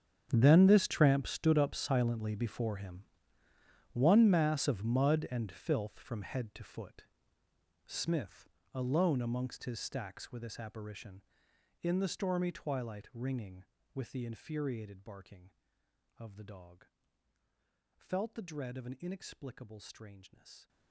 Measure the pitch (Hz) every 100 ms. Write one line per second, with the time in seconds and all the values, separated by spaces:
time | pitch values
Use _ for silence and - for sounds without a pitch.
0 | _ _ _ 117 135 165 190 208 - -
1 | 143 139 131 - 160 151 139 - - 131
2 | 120 113 107 104 117 - 113 101 101 90
3 | - _ _ _ _ _ _ _ _ 120
4 | 143 214 220 175 151 147 - 101 110 123
5 | 139 156 156 123 110 - - 135 104 -
6 | - 107 98 131 117 - 110 - 95 -
7 | - _ _ _ _ _ _ _ - -
8 | - 165 101 - - _ _ 131 127 151
9 | 185 135 117 123 127 - - 117 - 131
10 | 98 - - 120 113 - 110 113 107 98
11 | 101 95 _ _ _ _ _ _ 170 185
12 | 190 - 185 180 180 - - 131 120 104
13 | - 117 127 131 101 92 - _ _ 135
14 | 123 131 117 113 - 151 147 117 104 98
15 | 104 98 95 92 92 _ _ _ _ _
16 | _ _ 113 98 101 98 87 90 - _
17 | _ _ _ _ _ _ _ _ _ _
18 | _ 185 226 - 175 151 127 127 120 131
19 | - 147 - - 135 - 107 107 - -
20 | 107 98 95 - - - _ _ _